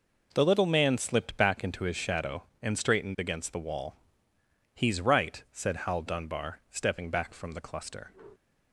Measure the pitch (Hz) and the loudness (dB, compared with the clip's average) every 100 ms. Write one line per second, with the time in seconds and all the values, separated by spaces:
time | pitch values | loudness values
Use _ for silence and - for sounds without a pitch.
0 | _ _ _ - 151 196 190 151 143 127 | _ _ _ 4 6 6 6 6 6 4
1 | - 120 - - 101 95 92 - 90 85 | 2 0 0 2 4 4 -4 -2 -2 -2
2 | - 85 69 78 - _ 117 107 - 107 | -2 -2 -2 -6 -12 _ -4 0 2 2
3 | 98 95 90 82 - 87 80 73 69 - | 0 -4 -4 -4 -6 -6 -6 -6 -6 -12
4 | _ _ _ _ _ _ _ - 120 92 | _ _ _ _ _ _ _ 0 0 2
5 | 101 139 82 - - - 104 85 - 87 | 4 2 2 -8 -18 -4 -2 -2 -2 -2
6 | 78 85 80 78 78 - _ - 107 90 | -2 -6 -4 -6 -6 -10 _ -2 -2 -2
7 | 85 85 82 - 85 82 - 80 - 50 | -2 -2 -4 -8 -10 -10 -8 -10 -10 -14
8 | - - - - _ _ _ | -16 -18 -20 -20 _ _ _